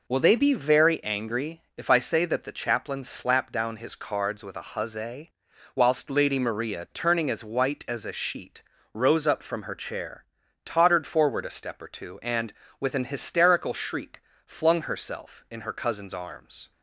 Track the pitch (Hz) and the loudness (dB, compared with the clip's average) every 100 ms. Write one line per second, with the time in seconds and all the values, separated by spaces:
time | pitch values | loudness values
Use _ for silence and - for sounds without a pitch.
0 | _ 131 160 226 285 233 139 151 160 165 | _ 2 4 4 2 2 4 6 6 2
1 | 107 104 110 120 151 165 _ - 123 123 | -4 -6 -4 -4 -4 -10 _ -10 4 4
2 | - 165 170 143 - - - 120 - 139 | 4 0 2 -2 -4 -6 0 0 0 -6
3 | 127 - 123 131 - 113 113 110 113 - | -6 -6 2 2 2 -4 -4 -6 -12 -12
4 | - 101 101 107 98 92 - 113 113 107 | -6 -2 -2 -4 -10 -12 -8 -6 -4 -4
5 | 113 127 165 _ _ _ - - 123 131 | -8 -10 -16 _ _ _ -10 4 4 4
6 | - 143 143 135 123 107 113 90 87 - | 0 2 4 2 0 0 -4 -4 -8 -4
7 | 170 175 151 110 110 117 131 147 - 120 | 0 2 0 -4 -2 0 0 -2 -6 -6
8 | 101 - - - 90 - _ _ _ 107 | -6 -6 -8 -8 -14 -20 _ _ _ 2
9 | 127 160 147 135 - 113 98 98 - 104 | 4 4 2 0 -2 -8 -6 -10 -6 -6
10 | 85 - _ _ _ _ - 165 175 175 | -8 -12 _ _ _ _ -2 4 6 6
11 | 143 160 147 110 90 - 92 - 85 - | 2 2 4 2 -4 -8 -10 -10 -14 -12
12 | 90 95 120 117 113 - - _ 135 139 | -12 -8 -4 -4 -4 -12 -20 _ -2 -2
13 | 120 131 - 170 175 175 131 - - 151 | -2 -4 -2 4 4 4 0 -6 -4 -6
14 | 101 - _ _ _ - 160 170 156 101 | -6 -16 _ _ _ 2 2 2 0 -6
15 | - 87 - - _ 113 107 - 123 104 | -6 -8 -10 -20 _ -10 -8 -2 -2 -2
16 | 98 92 87 76 _ - - _ | -8 -8 -10 -12 _ -18 -18 _